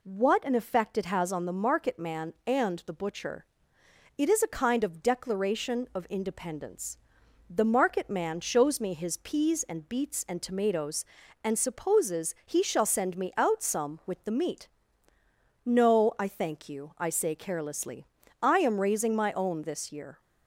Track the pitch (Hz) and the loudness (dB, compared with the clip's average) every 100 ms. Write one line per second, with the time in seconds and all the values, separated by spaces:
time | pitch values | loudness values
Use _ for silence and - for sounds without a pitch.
0 | 190 190 262 392 277 240 - 240 214 - | -12 2 4 4 4 0 2 0 2 -2
1 | 175 190 180 185 175 185 220 320 254 - | 0 0 0 -2 -2 -2 0 0 0 -4
2 | 165 160 160 - - 269 220 175 - 160 | -6 -6 -8 -8 -2 0 0 -2 -8 -8
3 | 202 - 151 - _ _ _ _ _ _ | -8 -6 -8 -10 _ _ _ _ _ _
4 | _ - 285 427 440 - 247 240 208 165 | _ -2 2 2 2 0 2 2 0 0
5 | 233 247 - 196 196 220 - 240 247 185 | 0 0 -2 0 0 0 -2 -4 -4 -8
6 | 175 196 190 - 175 151 131 85 - - | -6 -6 -6 -6 -8 -8 -10 -10 -12 -12
7 | _ _ _ _ _ 175 220 240 349 - | _ _ _ _ _ 0 4 4 4 0
8 | - 196 170 165 - 247 277 277 208 160 | -4 -4 -2 -4 2 4 4 2 -4 -4
9 | 170 - - 302 311 320 - 165 156 247 | -6 -6 -4 0 0 0 -4 -8 -6 -4
10 | 294 - - 175 - 190 208 175 147 156 | -4 -6 -6 -8 -6 -2 0 0 -2 -6
11 | - - - _ 220 220 262 - - 427 | -8 -20 -20 _ -2 0 -2 -2 4 4
12 | 247 170 160 - _ 339 403 294 214 - | 4 -2 -4 -10 _ 0 2 2 2 2
13 | 185 180 185 - 302 440 - 170 147 160 | 0 -2 -4 2 2 2 0 -2 -4 -6
14 | - 180 - 233 339 - - _ _ _ | -8 -8 -4 -2 -2 -4 -14 _ _ _
15 | _ _ _ _ _ _ - 240 233 226 | _ _ _ _ _ _ 0 6 6 8
16 | 214 - 196 - 170 151 - 139 151 - | 4 2 -6 -2 -4 -4 -10 -12 -12 -4
17 | 170 - 170 156 - 170 147 147 - 120 | -2 0 -2 -4 -4 -4 -4 -6 -10 -12
18 | - _ _ _ 247 349 285 208 196 214 | -16 _ _ _ 2 4 4 2 2 2
19 | 226 220 208 - 190 160 156 147 - 147 | 0 0 0 0 -2 -2 -6 -8 -10 -12
20 | 139 - _ _ | -14 -18 _ _